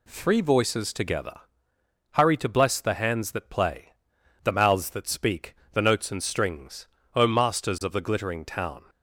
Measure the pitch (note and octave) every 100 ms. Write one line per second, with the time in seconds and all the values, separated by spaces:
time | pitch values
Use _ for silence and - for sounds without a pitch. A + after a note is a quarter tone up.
0 | _ - - A3+ D#3 C3 A#2 A#2+ G#2 -
1 | F#2+ D#2 C#2 - _ _ _ _ _ _
2 | _ - D#3 D#3 B2 A2+ C3 - - G2
3 | A2 A#2 G#2+ A2+ _ - F2+ - - _
4 | _ _ _ _ - G#2+ G#2 F#2+ E2+ G#2
5 | - - A#2 F2 - _ _ A2 G#2+ A2
6 | - F#2+ - - G2 D2+ C2+ - - _
7 | _ B2 A#2 A2+ A#2+ - - F#2 F#2+ G2
8 | E2 G#2+ G2 E2+ D#2+ - F2 - _ _